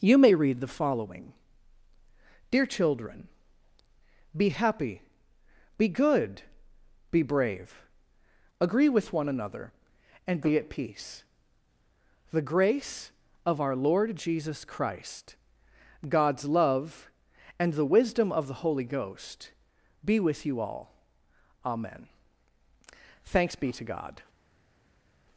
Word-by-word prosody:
You 225 +7 +8
may 265 -6 +11
read 140 -7 +2
the 135 -1 -7
following: 115 - -4 1.2
Dear 270 +2 +4
children: 145 - -2 1.1
Be 200 +5 +3
happy, 220 +3 -1 0.7
be 215 - +4
good, 275 +10 +2 0.7
be 170 - +4
brave; 125 - -2 0.8
agree 235 - +4
with 215 -9 +1
one 150 -3 0
another, 115 -8 -6 0.5
and 180 -4 -2
be 155 0 +3
at - - -4
peace. - - -10 1.1
The 160 - +2
grace 190 - 0 0.3
of 170 -3 0
Our 135 -2 0
Lord 180 - +2
Jesus 160 -2 -5
Christ, - - -7 0.7
God's 150 -3 +2
love, 145 -2 +1 0.5
and 175 -1 +1
the 150 -2 0
wisdom 230 -3 +4
of 160 -3 -1
the 135 +5 -10
Holy 145 -6 0
Ghost 120 -7 -8 0.5
be 215 +2 +3
with 160 -5 -1
you 135 -5 -2
all. - - -8 0.7
Amen. 115 -3 -7 1.2
Thanks 175 -3 +1
be 135 -3 -4
to 125 - -11
God. 110 -1 -11
155 Hz, 110 wpm, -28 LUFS, 135-190 Hz, 1.2 s, may